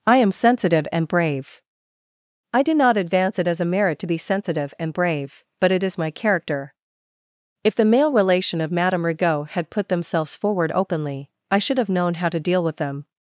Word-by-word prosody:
'I 240 +3 +8
am 230 -7 +5
sensitive 185 -8 +2
and 165 -1 -1
brave. 150 -5 -2 0.9
I 255 +3 +4
do 320 - +1
not 255 -7 +5
advance 185 +1 0
it 180 -1 0
as 170 0 -1
a - - 0
merit 185 -2 0
to 190 - -7
be 170 -1 -1
sensitive 165 -6 -3
and 160 -1 -5
brave, 155 -6 -3 0.2
but 185 0 +4
it 185 0 +1
is 190 -2 -2
my 160 -2 -3
character. 155 -8 -2 0.9
If 215 - +2
the 225 - +3
male 265 +8 +5
relation 185 - +2
of 160 +1 -4
Madame 175 0 0
Rigaud 160 -3 0
had 170 -3 -4
put 205 -2 -4
themselves 170 -4 -1
forward 180 -6 -1
openly, 150 -7 -3 0.2
I 195 - +4
should 270 +6 +2
have 240 -5 0
known 175 -2 0
how 170 0 -1
to 165 0 -3
deal 180 +3 0
with 160 -2 -3
them. 140 -2 -6
175 Hz, 200 wpm, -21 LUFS, 160-195 Hz, 0.9 s, I